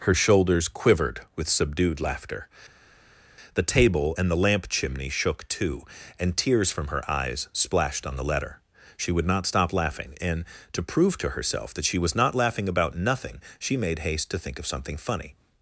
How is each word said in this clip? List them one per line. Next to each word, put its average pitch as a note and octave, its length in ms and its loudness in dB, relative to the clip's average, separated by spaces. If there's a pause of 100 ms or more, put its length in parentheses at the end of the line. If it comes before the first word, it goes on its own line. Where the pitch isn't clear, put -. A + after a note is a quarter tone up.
Her F#2+ 140 4
shoulders F#2 520 6
quivered D#2+ 540 2 (140)
with D#2 120 -4
subdued D2+ 540 2
laughter, - 480 -6 (1080)
the F#2+ 60 2
table E2+ 560 4
and F#2 120 2
the E2+ 80 2
lamp G2+ 320 2
chimney C2+ 400 -4
shook, - 380 -4
too, D2+ 340 -4 (380)
and F2+ 180 0
tears A#2 340 4
from D2+ 180 -4
her C#2+ 220 -4
eyes C2 440 -4
splashed - 520 0
on C2+ 120 -6
the C2 60 -4
letter. C#2+ 360 -2 (380)
She - 140 -2
would E2 140 2
not F#2 200 0
stop F#2 260 2
laughing, E2 480 -2
and E2+ 240 -2 (300)
to - 80 -2
prove F3 360 2
to C#2 120 -2
herself - 420 -6
that - 140 -6
she F#2 120 0
was E2+ 160 2
not B2+ 220 2
laughing A2+ 320 0
about F2 300 0
nothing G2+ 420 -2 (180)
she C3+ 200 -2
made E2 220 0
haste D#2 320 -4
to F#2+ 60 -2
think D2 220 -8
of D2+ 60 -10
something D2 320 -6
funny. - 380 -6 (260)